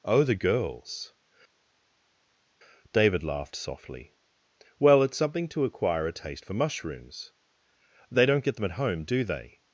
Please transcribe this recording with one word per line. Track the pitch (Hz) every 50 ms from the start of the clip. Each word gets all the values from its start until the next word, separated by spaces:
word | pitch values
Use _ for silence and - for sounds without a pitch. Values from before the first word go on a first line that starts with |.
| -
"Oh, | - 107 135 151
the | 135 113
girls" | 92 - 90 107 123 104 76 62 60 _ - - - - - _ _ _ _ _ _ _ _ _ _ _ _ _ _ _ _ _ _ _ _ _ _ _ _ _ _ _ _ _ _ _ _ _ _ _ _ -
David | 113 107 104 92 82 80
laughed | 76 71 71 71 - -
softly. | - - - 67 - - - 65 64 62 _ _ _ _ _ _ _ _ _ _ _ - _ _ _
"Well, | 139 143 143 135
it's | 135 135 -
something | - 156 147 156 170 170 160
to | - 160 139
acquire | 120 - - 104 90 85 82 80
a | 82 82
taste | - - 78 71 - -
for | - 95
mushrooms. | 110 147 156 - - - 85 71 62 60 64 - - - - _ _ _ _ _ _ _ _ _ _ _ _ _ _ _ _
They | - 123 127
don't | 135 139 143 -
get | 139 120
them | - 107
at | 92 80 107
home, | 139 117 90 82 78
do | - 123 131 120
they?" | - 80 65 58 - _ _ _ _